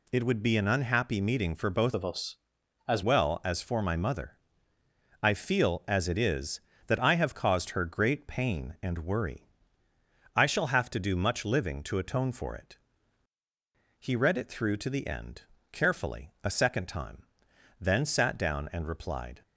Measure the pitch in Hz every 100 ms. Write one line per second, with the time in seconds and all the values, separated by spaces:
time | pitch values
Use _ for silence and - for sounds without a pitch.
0 | _ 123 120 113 113 110 101 117 123 120
1 | 123 104 98 127 87 80 104 92 120 110
2 | 92 - - - _ _ _ _ - 107
3 | 107 135 76 85 92 87 - 117 98 82
4 | 104 104 65 _ _ _ _ _ _ _
5 | _ _ 107 107 - 196 110 87 - 98
6 | 85 87 113 71 71 - _ _ - 113
7 | 131 170 151 - 110 92 - 98 85 -
8 | 107 143 - - 127 82 65 - 92 85
9 | 80 107 87 - _ _ _ _ _ _
10 | _ _ _ - 143 - 147 127 117 113
11 | 98 90 101 - 104 131 92 69 78 95
12 | 90 131 131 120 65 55 - - _ _
13 | _ _ _ _ _ _ _ _ _ _
14 | - 120 139 185 - - 110 104 - 135
15 | - 64 57 - _ _ _ - 180 175
16 | 73 57 71 _ 101 - 123 - 90 -
17 | 57 - _ _ _ _ _ _ 92 101
18 | 151 - 120 - 82 73 73 85 78 80
19 | - 69 60 60 _